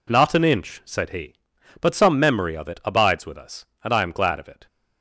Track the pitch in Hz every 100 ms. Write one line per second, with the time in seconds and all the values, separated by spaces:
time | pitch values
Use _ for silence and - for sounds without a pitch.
0 | - 120 151 165 165 117 - - - -
1 | 85 90 71 _ _ _ _ - - -
2 | 202 139 151 113 87 80 76 85 - 104
3 | 104 85 - 71 67 - - _ 113 117
4 | 90 85 92 76 71 78 _ _ _ _